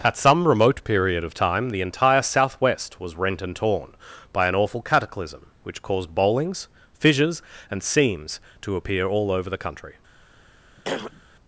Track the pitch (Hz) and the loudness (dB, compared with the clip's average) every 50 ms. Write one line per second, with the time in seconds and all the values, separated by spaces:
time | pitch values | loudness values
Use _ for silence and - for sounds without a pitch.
0 | - 120 - - - 139 147 170 175 160 127 107 110 127 139 - - - 107 95 | 2 0 0 4 6 6 6 6 4 2 4 6 6 4 4 2 -4 -2 0 2
1 | 92 95 87 85 80 82 - - 101 90 87 101 123 127 107 95 92 92 - - | 2 2 0 -2 -4 -6 -2 -2 0 0 0 0 -2 -2 -4 -4 -4 -6 -2 2
2 | 131 131 135 135 127 - - 135 135 131 - - 131 127 98 - - - - - | 4 4 4 4 2 2 2 2 2 0 0 0 0 0 0 -2 -8 -14 -12 -12
3 | - 87 80 82 92 95 98 82 95 90 87 - - 110 101 85 65 - - _ | -12 -12 -4 -2 -2 -2 -2 -4 -6 -8 -6 -2 -2 0 0 -2 -4 -10 -20 _
4 | - - - - - - - 98 92 90 90 98 104 101 - 117 113 - 151 143 | -20 -20 -20 -20 -20 -6 0 0 2 2 4 2 0 0 -2 -10 -2 2 2 2
5 | 117 - - 101 87 73 71 67 - - _ _ _ - - - - - 98 95 | 2 0 -8 -10 -10 -10 -12 -18 -20 -20 _ _ _ -12 -12 -12 -6 -4 -4 -4
6 | 92 80 80 95 95 101 113 131 156 180 190 - - _ _ _ - _ _ _ | -4 -4 0 2 4 4 4 2 -2 -4 -6 -10 -14 _ _ _ -20 _ _ _
7 | - 156 147 131 151 170 170 - - - - - - - 104 95 - - - 151 | 2 2 4 4 0 -2 -2 -8 -14 -18 -20 -20 -12 -8 -8 -6 -6 0 2 2
8 | 143 120 95 76 76 78 - - - - - - - 104 98 87 - - 98 92 | 2 2 0 -6 -10 -14 -16 -16 -16 -20 -20 -12 -8 -6 -6 -6 -4 -4 -4 -2
9 | 92 95 101 107 107 98 92 92 90 95 95 92 - 87 71 - - 73 - _ | -2 0 0 -2 0 0 -2 -2 -2 -6 -8 -6 -8 -10 -10 -10 -18 -20 -20 _
10 | _ _ _ - - _ _ - _ _ _ _ _ _ _ - _ - - 226 | _ _ _ -20 -20 _ _ -20 _ _ _ _ _ _ _ -12 _ -6 -6 -6
11 | - - - - _ _ _ _ _ | -8 -12 -16 -18 _ _ _ _ _